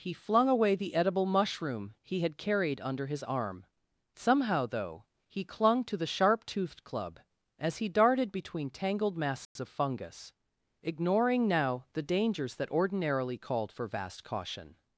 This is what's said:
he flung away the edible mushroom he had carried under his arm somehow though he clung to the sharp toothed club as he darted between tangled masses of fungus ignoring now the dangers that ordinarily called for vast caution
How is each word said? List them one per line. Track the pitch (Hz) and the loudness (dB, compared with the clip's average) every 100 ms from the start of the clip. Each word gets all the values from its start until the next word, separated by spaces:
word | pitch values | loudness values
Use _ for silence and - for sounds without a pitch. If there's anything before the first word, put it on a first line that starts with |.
| 185 | -8
he | |
flung | 160 - 220 262 | -8 2 4 6
away | 247 214 | 6 4
the | 196 196 | 2 0
edible | 165 175 185 190 | 2 2 2 2
mushroom | 190 202 - 160 113 101 - | 2 2 -2 -4 -4 -6 -12
he | - 185 | -6 -2
had | 165 151 | -2 -4
carried | 202 202 170 135 | -2 0 0 -2
under | 131 135 | -4 -4
his | 139 147 | -4 -6
arm | 123 131 104 92 92 _ _ _ _ | -2 -2 -2 -6 -14 _ _ _ _
somehow | - 233 277 240 165 | -2 2 2 2 0
though | 123 117 92 80 _ _ _ | 0 -4 -6 -10 _ _ _
he | 196 | -10
clung | 185 - 220 247 | -10 2 2 4
to | 233 190 | -2 -4
the | 165 | -4
sharp | - 196 226 - | 2 4 4 -2
toothed | 202 175 - | -6 -6 -8
club | - 120 90 85 _ _ _ _ | -8 -6 -6 -10 _ _ _ _
as | 160 - | -6 -4
he | 214 | -2
darted | 185 226 262 233 | 4 4 4 -2
between | 190 - 170 139 | -4 -6 -6 -6
tangled | - 190 202 208 | -4 -2 0 -2
masses | 165 147 135 - - | 0 -2 -2 -8 -10
of | 127 | -10
fungus | - 139 120 85 - - _ _ _ _ _ | -2 -2 -2 -8 -14 -20 _ _ _ _ _
ignoring | 160 156 170 202 247 247 226 | -8 -2 2 4 4 2 4
now | 165 135 127 - | 4 2 0 -4
the | 156 147 | -8 -2
dangers | 180 226 185 131 | 0 2 0 -6
that | - 135 | -4 -2
ordinarily | 151 185 196 156 135 127 123 | 2 2 0 0 0 -2 -6
called | - 120 107 | -2 -2 -2
for | - 113 | -6 -6
vast | 107 92 - | -4 -6 -12
caution | - 107 90 - 76 - _ | -6 -6 -6 -12 -14 -20 _